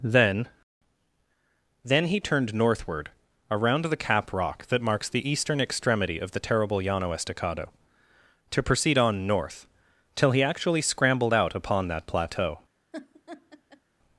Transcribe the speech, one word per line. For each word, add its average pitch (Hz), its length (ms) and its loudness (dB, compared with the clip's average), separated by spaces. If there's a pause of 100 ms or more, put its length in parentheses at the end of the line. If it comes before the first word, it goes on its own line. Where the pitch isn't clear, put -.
Then 113 440 6 (1400)
then 143 220 2
he 196 120 0
turned 131 340 -2
northward 107 580 0 (400)
around 117 340 0
the 156 120 -2
Cap - 360 0
Rock 87 340 -4
that 123 140 0
marks 107 280 -2
the 127 200 -4
eastern 147 320 -2
extremity 104 580 -2
of 90 120 -6
the - 80 -6
terrible 107 420 0
Llano 95 300 -2
Estacado, 85 580 -6 (800)
to 135 120 2
proceed 143 340 2
on 104 300 2
north 95 400 -2 (480)
till 139 160 4
he 131 100 2
actually 160 400 -2
scrambled 127 520 2
out 98 220 2
upon 95 320 -2
that 80 200 -6
plateau. 85 520 -2 (1600)